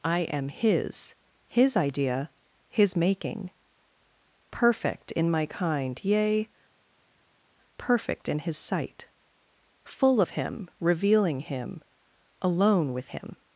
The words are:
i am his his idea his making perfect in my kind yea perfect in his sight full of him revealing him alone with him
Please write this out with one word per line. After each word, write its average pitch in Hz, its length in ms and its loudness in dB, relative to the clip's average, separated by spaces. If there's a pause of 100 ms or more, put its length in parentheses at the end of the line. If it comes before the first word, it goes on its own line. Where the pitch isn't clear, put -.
i 165 180 0
am 143 280 -4
his - 640 -2 (320)
his 254 300 4
idea 139 540 -2 (380)
his 202 280 2
making 180 540 -2 (1000)
perfect - 640 0
in 165 180 2
my 156 160 0
kind 139 560 -4
yea 214 460 0 (1300)
perfect - 500 -2
in 147 120 -2
his 156 180 -6
sight - 500 -6 (760)
full 262 380 2
of 180 100 2
him - 400 -6 (100)
revealing 175 640 2
him 127 400 -6 (600)
alone 180 520 2
with 127 160 -6
him - 280 -10 (180)